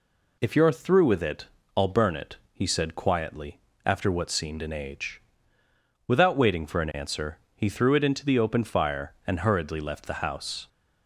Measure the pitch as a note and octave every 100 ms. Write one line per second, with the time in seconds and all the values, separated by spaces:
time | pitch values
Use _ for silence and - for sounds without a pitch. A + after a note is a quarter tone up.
0 | _ _ _ _ A#2 D3 D#3+ D#3 - F#3+
1 | D3+ F#2 D#2+ D2+ - _ _ - G2 G#2
2 | G#2+ D#2 - - _ _ F#2+ - D#2+ -
3 | G2 F2 D#2+ D2+ D2 - _ _ - G2
4 | G#2 F2 E2 - D#2 D#2 D#2 D2+ C#2 C#2
5 | - - _ _ _ _ _ _ _ _
6 | - B2 F#3 C#3 A#2 E2+ D#2+ F2 D#2 D2
7 | D2+ - D2+ - _ _ G#2 - B2 D3
8 | C#3+ C#3 C#3+ B2+ A2 A#2+ A2 F#2 D2+ C#2+
9 | C#2+ _ - F#2 G2+ F#2+ D#2 D#2+ D2 D2
10 | - - D#2 C#2 - - - _ _ _